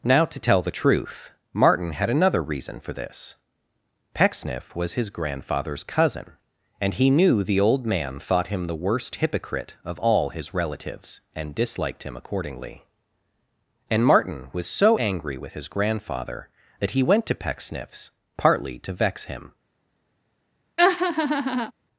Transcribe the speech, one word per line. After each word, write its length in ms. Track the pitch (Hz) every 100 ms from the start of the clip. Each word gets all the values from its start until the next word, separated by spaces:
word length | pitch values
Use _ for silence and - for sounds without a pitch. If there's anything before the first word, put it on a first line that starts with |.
Now, 220 | 120 135
to 140 | 165 -
tell 240 | - 95
the 80 | 87
truth, 600 | - 139 82 - - - _ _
Martin 380 | 104 139 180 85
had 180 | 76 98
another 320 | 139 185 113
reason 380 | 73 71 62 57
for 120 | -
this. 440 | 65 57 - - - _ _ _ _ _ _ _
Pecksniff 600 | - 196 - - 62 -
was 180 | 85 87
his 180 | - 107
grandfather's 720 | - 76 69 - 73 73 71
cousin, 420 | - - 160 - - - _ _ _ _
and 140 | 98
he 160 | 92 131
knew 320 | 139 185 110
the 160 | 95 95
old 260 | 104 135
man 320 | 117 92 69 69
thought 300 | - 90 87
him 180 | 98
the 160 | 85 80
worst 360 | 90 123 - -
hypocrite 580 | 160 95 - 69 - -
of 140 | 87 87
all 300 | 113 104 71
his 260 | 76 76
relatives, 680 | 90 82 71 - 52 - - _
and 180 | 82 76
disliked 480 | 73 120 - 73 -
him 160 | 73 62
accordingly. 680 | - 98 78 64 62 58 _ _ _ _ _ _ _ _ _ _ _
And 120 | 110
Martin 440 | 123 196 - 71 67
was 120 | 90
so 320 | 85 - 208
angry 420 | 214 110 92 78
with 180 | 67 71
his 140 | 78 71
grandfather 840 | 101 107 110 - 64 60 58 - _ _ _
that 120 | 101
he 100 | 135
went 240 | 131 214
to 100 | -
Pecksniff's 760 | - 78 - - 67 - - - _ _ -
partly 400 | 139 127 69 62
to 140 | -
vex 320 | 92 104 -
him. 280 | - 65 - _ _ _ _ _ _ _ _ _ _ _ _ - 359 339 349 311 294 285 254 247 220 _ _